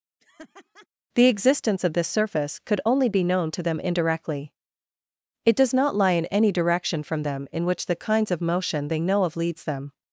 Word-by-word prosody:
The 245 +1 +7
existence 220 -4 +2
of 175 -3 +1
this 170 -2 0
surface 160 -9 -1
could 210 -3 -1
only 255 +2 +3
be 195 -3 +1
known 180 -2 0
to 175 - -5
them 165 -2 -2
indirectly. 160 -4 -2 0.9
It 230 -1 +5
does 265 0 +3
not 270 0 +2
lie 195 -2 +3
in 170 -1 0
any 205 +1 +3
direction 170 -2 0
from 155 0 -4
them 140 -2 -5
in 165 +1 -3
which 180 0 -2
the 175 - 0
kinds 215 +2 -1
of 175 - -1
motion 170 -3 -1
they 160 +1 -2
know 190 +4 +1
of 175 -3 -2
leads 170 -1 -4
them. 140 -2 -6
175 Hz, 190 wpm, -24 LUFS, 160-205 Hz, 0.9 s, The